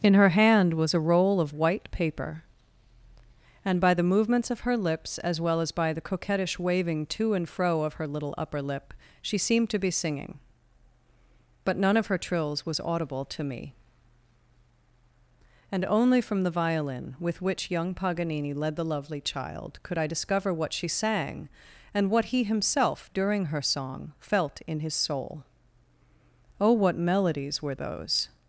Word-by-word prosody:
In 205 Hz, -2 st, +8 dB
her 200 Hz, 0 st, +9 dB
hand 210 Hz, -2 st, +7 dB
was 160 Hz, -1 st, +2 dB
a 175 Hz, -, +4 dB
roll 175 Hz, +4 st, +4 dB
of 150 Hz, -3 st, -1 dB
white 165 Hz, +6 st, 0 dB
paper, 160 Hz, -1 st, -4 dB, 1.2 s
and 185 Hz, -2 st, +1 dB
by 180 Hz, 0 st, +6 dB
the 175 Hz, -1 st, +1 dB
movements 220 Hz, +7 st, +3 dB
of 240 Hz, -3 st, -4 dB
her 245 Hz, +1 st, +1 dB
lips 160 Hz, -7 st, -2 dB
as 175 Hz, -1 st, -2 dB
well 165 Hz, 0 st, +1 dB
as 165 Hz, -2 st, -1 dB
by 165 Hz, -2 st, 0 dB
the 160 Hz, -, -7 dB
coquettish 190 Hz, 0 st, -2 dB
waving 180 Hz, -3 st, 0 dB
to 220 Hz, +6 st, 0 dB
and 175 Hz, -3 st, -2 dB
fro 170 Hz, -4 st, 0 dB
of 155 Hz, -1 st, -3 dB
her 160 Hz, -, -5 dB
little 145 Hz, 0 st, -5 dB
upper 150 Hz, -2 st, -5 dB
lip 140 Hz, 0 st, -7 dB, 0.3 s
she 210 Hz, -, -1 dB
seemed 230 Hz, +3 st, +3 dB
to 210 Hz, -, 0 dB
be 190 Hz, -1 st, 0 dB
singing; 150 Hz, -4 st, -3 dB, 1.2 s
but 190 Hz, -, 0 dB
none 195 Hz, +2 st, +4 dB
of 225 Hz, -, +2 dB
her 195 Hz, -2 st, +1 dB
trills 155 Hz, -5 st, -3 dB
was 160 Hz, -3 st, -2 dB
audible 165 Hz, -5 st, -3 dB
to 155 Hz, -, -7 dB
me, 130 Hz, -1 st, -8 dB, 2.0 s
and 190 Hz, -1 st, -1 dB
only 245 Hz, +5 st, +5 dB
from 210 Hz, -4 st, -1 dB
the 180 Hz, -1 st, +1 dB
violin 160 Hz, -7 st, -2 dB
with 170 Hz, +1 st, -4 dB
which 190 Hz, 0 st, -2 dB
young 175 Hz, +1 st, -2 dB
Paganini 165 Hz, -6 st, -3 dB
led 150 Hz, +1 st, -3 dB
the 170 Hz, -, -2 dB
lovely 150 Hz, -1 st, -5 dB
child 135 Hz, -2 st, -6 dB
could 175 Hz, -2 st, -4 dB
I 155 Hz, -, +1 dB
discover 190 Hz, +4 st, -1 dB
what 160 Hz, -2 st, -3 dB
she 175 Hz, -, -2 dB
sang, 220 Hz, +6 st, -2 dB, 0.4 s
and 200 Hz, -1 st, +2 dB
what 230 Hz, +2 st, +2 dB
he 255 Hz, -1 st, +3 dB
himself 220 Hz, +5 st, +1 dB
during 195 Hz, -4 st, 0 dB
her 150 Hz, -, -1 dB
song 135 Hz, +1 st, -2 dB
felt 180 Hz, -9 st, -1 dB
in 160 Hz, -2 st, -4 dB
his 155 Hz, -1 st, -4 dB
soul. 145 Hz, -1 st, -2 dB, 1.1 s
Oh, 210 Hz, +3 st, +5 dB
what 195 Hz, -7 st, +4 dB
melodies 170 Hz, -6 st, 0 dB
were 145 Hz, -2 st, -3 dB
those! -, -, -2 dB
170 Hz, 170 wpm, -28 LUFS, 155-195 Hz, 2.0 s, her